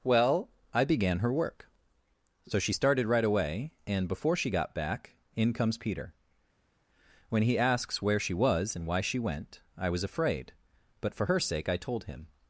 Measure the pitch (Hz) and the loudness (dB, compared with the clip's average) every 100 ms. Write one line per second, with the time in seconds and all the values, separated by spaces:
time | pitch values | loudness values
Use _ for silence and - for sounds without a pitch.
0 | 127 120 123 165 254 _ _ 117 139 147 | 6 6 6 2 -2 _ _ 0 2 2
1 | 95 87 120 139 160 - - _ _ _ | 2 2 2 0 -2 -6 -20 _ _ _
2 | _ _ _ _ - 101 - 101 139 131 | _ _ _ _ -2 -2 0 0 2 2
3 | 110 117 113 104 76 87 156 _ - 98 | 2 2 4 2 0 -2 -8 _ -4 -2
4 | 90 92 151 175 127 92 76 - 78 113 | -2 -2 0 0 0 -2 -2 -4 -4 -6
5 | - _ _ - 113 117 113 110 110 80 | -10 _ _ 0 0 2 -2 -2 -6 -6
6 | 65 _ _ _ _ _ _ _ _ _ | -8 _ _ _ _ _ _ _ _ _
7 | _ _ _ 113 110 110 123 123 - - | _ _ _ 2 2 2 2 0 -2 -2
8 | 101 104 - 90 120 85 104 87 82 90 | 0 0 0 0 2 2 -2 -4 -2 -2
9 | 95 127 113 71 - - _ - 92 87 | -2 -4 -4 -6 -10 -20 _ -6 -2 -2
10 | 98 - 160 76 - _ _ _ _ _ | -4 -2 -2 -2 -8 _ _ _ _ _
11 | 104 - 98 180 - 80 87 90 - 120 | -8 -4 0 0 0 -4 -2 -4 -4 -6
12 | - 69 80 _ | -6 -12 -14 _